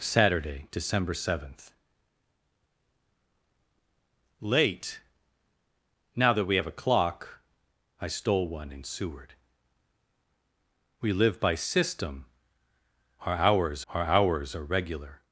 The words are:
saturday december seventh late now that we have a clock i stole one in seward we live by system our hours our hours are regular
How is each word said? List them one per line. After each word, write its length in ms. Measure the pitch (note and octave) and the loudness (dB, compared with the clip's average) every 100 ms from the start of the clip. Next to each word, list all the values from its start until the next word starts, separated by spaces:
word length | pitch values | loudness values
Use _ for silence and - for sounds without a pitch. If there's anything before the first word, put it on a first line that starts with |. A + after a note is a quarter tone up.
saturday 640 | - A#2+ G#2 F2 D2+ C#2+ - | 2 4 4 4 -2 -10 -10
december 420 | - - G#2 F2+ | -8 -4 -2 -2
seventh 580 | E2+ - E2 C#2 - - _ _ _ _ _ _ _ _ _ _ _ _ _ _ _ _ _ _ _ _ _ _ _ _ _ _ _ | -4 -2 -4 -6 -18 -20 _ _ _ _ _ _ _ _ _ _ _ _ _ _ _ _ _ _ _ _ _ _ _ _ _ _ _
late 640 | G#2 C3+ C3 F2+ - - _ _ _ _ _ _ _ _ _ _ _ | 0 2 2 -2 -12 -14 _ _ _ _ _ _ _ _ _ _ _
now 180 | A#2+ B2+ | 4 4
that 120 | G#2+ | 4
we 120 | F#2+ | 4
have 120 | F#2+ E2 | 2 0
a 40 | |
clock 680 | - - A#2 E2+ - - - _ _ _ _ _ _ | -4 2 2 2 -4 -18 -20 _ _ _ _ _ _
i 60 | F2+ | -8
stole 400 | - A2 G2 F2 | -4 0 0 0
one 240 | D#2+ C#2+ | -6 -10
in 120 | C#2 | -14
seward 520 | C2+ - F2+ C#2 C2 - _ _ _ _ _ _ _ _ _ _ _ _ _ _ _ _ | -12 -8 -8 -8 -18 -20 _ _ _ _ _ _ _ _ _ _ _ _ _ _ _ _
we 120 | A2+ | -2
live 260 | F#2+ A2 F#2+ | 4 2 4
by 160 | F#2+ | -2
system 720 | E2 - F3+ F3 - D#2 C#2 - _ _ _ _ _ _ _ _ _ | 0 -2 0 0 -4 -8 -8 -16 _ _ _ _ _ _ _ _ _
our 140 | - | -6
hours 500 | F2 F#2 G#2 E2 D2 - | 2 4 4 0 -4 -8
our 140 | E2+ | -4
hours 520 | E2 F#2 G2 D#2+ C#2+ | 2 4 4 2 -4
are 100 | E2+ | -10
regular 560 | D2 F#2 E2 D#2 C#2+ D2 _ | -2 -2 -2 -8 -10 -18 _